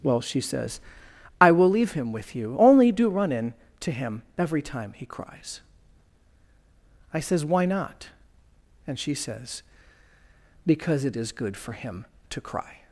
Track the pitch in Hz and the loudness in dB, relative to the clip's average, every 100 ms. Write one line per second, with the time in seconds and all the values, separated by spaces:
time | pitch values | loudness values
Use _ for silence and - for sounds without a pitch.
0 | 143 120 - 135 - 131 113 - - - | 0 -2 -2 -4 -4 -6 -6 -10 -18 -20
1 | - - - _ 175 170 185 208 233 156 | -20 -20 -20 _ 8 8 6 4 0 -2
2 | 117 110 104 127 110 139 240 269 240 202 | -4 -6 -8 -8 -6 6 8 8 6 4
3 | 233 190 196 120 117 - _ _ - 127 | 2 2 -2 -2 -4 -8 _ _ -8 -6
4 | 123 107 - - 170 156 143 127 104 - | -6 -8 -10 -6 -2 -2 -4 -10 -10 -14
5 | 123 - - - - - _ _ _ _ | -14 -14 -14 -16 -16 -16 _ _ _ _
6 | _ _ _ _ _ _ _ _ _ _ | _ _ _ _ _ _ _ _ _ _
7 | - 160 - 180 147 180 180 190 156 - | -8 -8 -2 -2 2 0 2 -2 -6 -12
8 | - _ _ _ _ _ _ _ - 135 | -20 _ _ _ _ _ _ _ -10 -8
9 | - 139 - 110 127 - _ - - _ | -6 -6 -6 -10 -12 -16 _ -20 -20 _
10 | _ _ _ _ _ - - 156 - 147 | _ _ _ _ _ -6 0 0 0 -2
11 | 135 117 113 - 110 98 - 110 123 90 | -2 -4 -8 -6 -8 -8 -12 -12 -12 -12
12 | 117 _ _ - - - - - _ | -16 _ _ -14 -8 -10 -10 -20 _